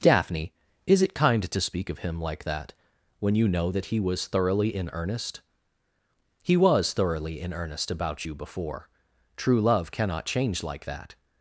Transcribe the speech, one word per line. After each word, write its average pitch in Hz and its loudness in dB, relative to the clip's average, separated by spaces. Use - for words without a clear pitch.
Daphne, 87 4
is 185 6
it - 0
kind 117 2
to 95 -2
speak - -4
of 90 -6
him 82 -4
like 80 -6
that, 76 -6
when 104 2
you 110 4
know 87 2
that 92 -2
he 113 -2
was 92 -2
thoroughly 98 0
in 92 -4
earnest?'' 87 -6
He 180 4
was 170 4
thoroughly 80 -2
in 90 -6
earnest 80 -6
about 80 -4
you 78 -8
before. 76 -8
True 123 4
love 104 2
cannot 92 -2
change 127 -2
like 73 -8
that.' 78 -10